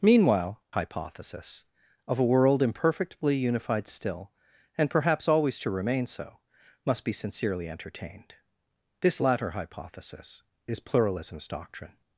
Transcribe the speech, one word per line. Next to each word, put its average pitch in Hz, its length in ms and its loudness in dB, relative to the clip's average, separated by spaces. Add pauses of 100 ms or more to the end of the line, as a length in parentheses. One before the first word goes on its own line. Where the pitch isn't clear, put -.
Meanwhile 123 600 4 (100)
hypothesis, - 920 -6 (420)
of 123 140 -2
a 127 60 4
world 131 360 4
imperfectly 147 760 0
unified 120 520 -2
still, 90 420 -6 (480)
and 151 100 2
perhaps 156 400 2
always 151 300 2
to - 140 -2
remain 120 340 -2
so, - 320 -8 (480)
must - 180 0
be 113 80 -2
sincerely 95 560 -2
entertained. - 680 -12 (640)
This - 200 2
latter 123 300 2
hypothesis - 960 -8 (240)
is 113 100 -2
pluralism's 92 720 -2
doctrine. - 480 -12 (220)